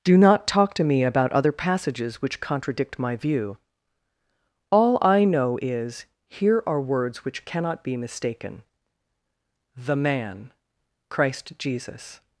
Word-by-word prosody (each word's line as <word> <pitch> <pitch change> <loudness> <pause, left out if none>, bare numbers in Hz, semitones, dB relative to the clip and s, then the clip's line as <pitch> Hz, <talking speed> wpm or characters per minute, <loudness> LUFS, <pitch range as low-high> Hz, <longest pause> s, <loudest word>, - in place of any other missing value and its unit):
Do 180 -1 +7
not 200 +2 +7
talk 200 0 +3
to 175 - +1
me 140 -4 +2
about 130 0 +2
other 145 +2 +3
passages 145 -9 -3
which 135 - -4
contradict 140 -2 -4
my 125 -2 -3
view. 115 -6 -3 1.1
All 230 +5 +6
I 195 +2 +6
know 130 -10 +1
is, 120 -2 -6 0.2
here 220 +3 +1
are 145 -2 -1
words 125 -3 -3
which 135 - -8
cannot 170 -1 -4
be 130 -1 -5
mistaken, 120 -1 -8 1.1
The 130 +3 -3
man, 125 -6 -3 0.6
Christ 140 +2 -2
Jesus. 130 -4 -8
140 Hz, 130 wpm, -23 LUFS, 125-175 Hz, 1.1 s, Do